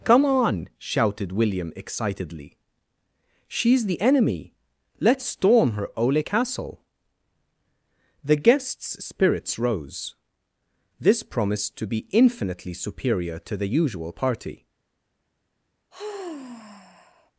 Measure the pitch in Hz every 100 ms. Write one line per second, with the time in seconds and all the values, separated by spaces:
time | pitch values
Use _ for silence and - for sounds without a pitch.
0 | - 254 285 269 220 95 82 _ - 143
1 | 110 - 95 95 110 92 85 98 - -
2 | 110 98 82 80 73 _ _ _ _ _
3 | _ _ _ _ _ - 233 262 214 180
4 | 220 285 170 87 - _ _ _ _ _
5 | 269 277 - - 190 240 139 107 98 -
6 | 120 147 147 214 254 - 73 - _ _
7 | _ _ _ _ _ _ _ _ _ _
8 | _ _ 139 151 220 269 - - - -
9 | - - 190 87 - - 120 98 69 -
10 | - _ _ _ _ _ _ _ _ _
11 | 143 233 - 127 101 101 - - 101 113
12 | - 214 254 - 95 87 92 87 107 -
13 | 131 101 85 82 - 98 101 131 151 95
14 | 80 - 131 117 - - _ _ _ _
15 | _ _ _ _ _ _ _ _ _ -
16 | 415 403 359 294 254 233 214 202 190 180
17 | - _ _